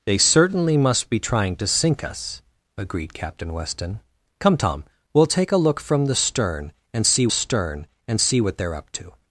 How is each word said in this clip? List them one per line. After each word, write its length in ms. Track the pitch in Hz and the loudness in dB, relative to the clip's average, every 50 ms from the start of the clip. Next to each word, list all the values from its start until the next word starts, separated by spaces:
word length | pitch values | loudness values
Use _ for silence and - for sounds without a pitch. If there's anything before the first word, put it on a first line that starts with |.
| _ | _
"They 120 | - 101 | 0 2
certainly 600 | 98 - - - 156 170 185 196 180 175 160 156 | 2 4 6 6 6 6 4 2 0 2 2 4
must 320 | 147 135 131 120 - - _ | 4 4 4 2 0 0 _
be 100 | 120 107 | -2 -2
trying 360 | - - 127 113 98 92 90 | 0 0 0 0 0 0 -2
to 100 | - 107 | -4 -2
sink 360 | 92 - - - 165 147 - - | -2 0 2 2 2 0 0 -4
us," 380 | - - - - - - - _ _ _ _ _ _ _ | -12 -10 -10 -12 -12 -12 -14 _ _ _ _ _ _ _
agreed 360 | - 101 - - 87 78 78 - | -12 -10 -8 -6 -8 -8 -8 -8
Captain 400 | - - 78 - - 85 85 80 | -8 -8 -8 -8 -8 -10 -8 -6
Weston. 460 | 82 80 - - - 87 87 101 110 _ _ _ _ _ _ _ _ | -6 -6 -8 -8 -8 -6 -8 -8 -10 _ _ _ _ _ _ _ _
"Come, 180 | - 202 180 | 2 2 2
Tom, 280 | - - 87 71 73 76 _ _ _ _ _ | 4 0 -2 -2 -4 -12 _ _ _ _ _
we'll 140 | _ 147 160 | _ 4 4
take 240 | 151 - 180 185 - | 4 2 -2 0 2
a 60 | 202 | 2
look 240 | 190 160 156 147 - | 2 2 2 0 0
from 240 | - - 156 143 143 | -2 0 0 2 2
the 100 | 139 127 | 0 0
stern 580 | - - - - - 113 92 80 76 73 78 - _ _ _ | 0 -2 0 0 0 -2 -2 -2 -6 -8 -12 -14 _ _ _
and 120 | - 117 104 | -4 -2 0
see 220 | - - - 123 113 | 2 2 2 2 2
stern 580 | - - - - 139 110 90 80 73 73 76 _ _ _ _ | 0 -2 -2 -2 -2 -2 -2 -2 -6 -8 -12 _ _ _ _
and 120 | - 113 107 | -6 -2 -2
see 220 | - - 131 123 | 0 0 0 0
what 180 | 110 98 92 - | 0 0 -2 -2
they're 160 | 92 85 80 | -6 -4 -4
up 160 | 76 - _ | -8 -12 _
to." 200 | - - 87 85 - _ _ _ | -16 -16 -16 -16 -20 _ _ _